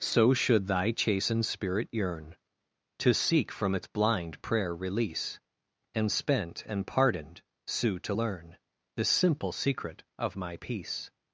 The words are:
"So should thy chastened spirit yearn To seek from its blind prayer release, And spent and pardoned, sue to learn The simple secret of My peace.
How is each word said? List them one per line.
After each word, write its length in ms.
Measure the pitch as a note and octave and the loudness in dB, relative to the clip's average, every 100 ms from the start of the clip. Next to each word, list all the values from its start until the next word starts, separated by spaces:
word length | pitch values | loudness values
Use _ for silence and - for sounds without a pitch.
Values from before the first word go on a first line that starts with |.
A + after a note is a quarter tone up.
"So 300 | - B2 A#2 | 2 6 6
should 320 | C3+ - A2+ | 6 4 2
thy 260 | F#2+ F#2 G2 | 4 0 2
chastened 540 | A2+ - G2 - A2+ | 0 0 0 0 0
spirit 420 | A2 - F#2+ F#2+ - | 0 -2 -2 -2 -2
yearn 440 | A2+ F#2+ E2 D#2 - _ _ _ _ _ - | -2 -2 -2 -8 -16 _ _ _ _ _ 0
To 160 | C3 | 2
seek 380 | A2+ - E3 - | 2 2 0 0
from 240 | - G2 | -2 0
its 120 | F#2+ - | 0 -2
blind 540 | G#2+ G#2+ G#2 E2+ - | 0 2 2 -4 -8
prayer 340 | - A2+ F#2 | -2 0 0
release, 640 | E2+ F#2 G#2 G#2+ - - - _ _ _ _ _ | -2 -2 0 -2 -4 -10 -12 _ _ _ _ _
And 180 | A2+ G#2+ | -2 0
spent 520 | - - C3 E2+ - | 0 0 0 0 -8
and 220 | - G#2 F#2+ | -6 -4 -2
pardoned, 560 | - C3 F2+ D2+ F2 _ _ - | 2 2 2 -8 -16 _ _ -10
sue 320 | - A#2+ F2+ | -2 0 0
to 160 | - | -2
learn 440 | G#2 A2+ F2+ E2 E2 _ _ _ | -2 -2 -4 -12 -20 _ _ _
The 80 | - | -4
simple 480 | A2+ - F3+ D3+ F#3+ | 0 4 2 2 -2
secret 540 | - C#3 C3 E2 - _ - | -2 -2 -2 -8 -12 _ -6
of 180 | A2+ G2 | -4 -4
My 200 | F2+ | -6
peace. 580 | E2+ - A2+ F2 - - _ _ | -8 -6 -8 -6 -10 -12 _ _